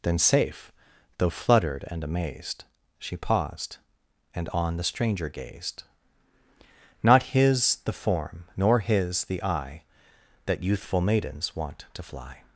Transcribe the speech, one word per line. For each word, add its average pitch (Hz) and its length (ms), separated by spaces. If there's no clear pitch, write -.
Then 85 140
safe, - 540
though 90 120
fluttered 85 580
and 82 160
amazed, 80 600
She - 180
paused, - 600
and 85 160
on 85 280
the 85 60
stranger 95 460
gazed. - 540
Not 123 200
his 131 600
the - 80
form, 85 520
nor 107 240
his 92 460
the 92 180
eye, 78 400
That - 180
youthful 95 380
maidens 87 540
wont 76 380
to - 100
fly. 65 380